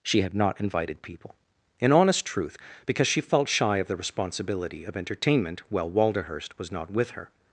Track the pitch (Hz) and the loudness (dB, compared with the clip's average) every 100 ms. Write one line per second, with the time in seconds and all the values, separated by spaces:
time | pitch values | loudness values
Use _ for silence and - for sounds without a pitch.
0 | - 107 95 101 101 - 104 85 82 76 | 2 2 2 0 0 0 -4 -2 -4 -8
1 | - 85 - - _ _ _ _ 127 156 | -14 -16 -18 -20 _ _ _ _ 4 6
2 | 190 175 - - 76 - - - - 135 | 6 2 -2 -4 -4 -8 -20 -10 -4 0
3 | 135 - - 151 143 - 113 98 92 90 | 2 0 2 0 2 0 2 2 0 -4
4 | 92 - 92 - 101 98 87 80 87 101 | -4 -4 -4 -4 -4 -4 -4 -8 -10 -8
5 | 87 104 147 143 85 87 - 98 85 95 | -8 -2 2 4 2 -6 -4 -2 0 4
6 | 110 101 82 76 - - 87 92 82 104 | 4 2 -4 -10 -12 -12 -8 -8 -4 -2
7 | 120 - 85 _ _ | -2 -4 -16 _ _